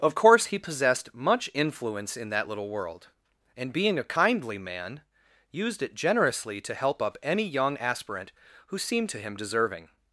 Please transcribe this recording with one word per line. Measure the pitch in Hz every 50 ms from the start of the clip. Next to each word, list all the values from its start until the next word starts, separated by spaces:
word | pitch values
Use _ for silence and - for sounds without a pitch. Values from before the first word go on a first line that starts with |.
Of | 143 156 151
course | - - 220 226 233 -
he | - 202
possessed | 196 - 175 156 131 139 127 127 - - - -
much | 117 127 170 226 247 - - -
influence | - 151 156 135 - 123 113 107 101 104 101 -
in | 123 113 107
that | 107 104 107
little | 101 107 104 101 104
world, | 104 104 92 85 82 90 - - _ _ _ _ _ _ _ _ _
and | 120 127 131 120
being | 165 196 214 190 147
a | 117 -
kindly | - 165 175 220 247 208 131 113 104 101
man | 95 90 90 90 90 95 127 151 _ _ _ _ _ _ _ _ _ _
used | - 160 214 240 214 -
it | 135 - -
generously | - 139 165 214 240 180 135 117 - - 113 104 101
to | - - 113
help | - 131 139 135 -
up | 120 120 - -
any | - 139 175 214 220
young | 190 139 135 131 139 143
aspirant | - 117 123 120 - - - 104 92 95 - _ _ - - - - - _
who | 196 190
seemed | - - 247 233 226 208
to | - 110
him | 104 107 101
deserving. | 98 107 98 107 113 113 104 95 82 82 - _ _ _ _